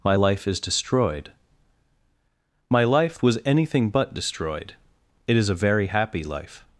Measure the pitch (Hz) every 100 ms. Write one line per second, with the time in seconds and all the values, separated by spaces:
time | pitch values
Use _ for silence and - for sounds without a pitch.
0 | 98 98 98 98 - 92 - - - 127
1 | 107 73 - _ _ _ _ _ _ _
2 | _ _ _ _ _ _ _ 123 120 143
3 | 165 - 123 117 139 151 156 143 113 135
4 | 131 - - - 80 76 - - _ _
5 | _ _ - 117 101 87 101 107 98 107
6 | 110 90 76 73 85 - -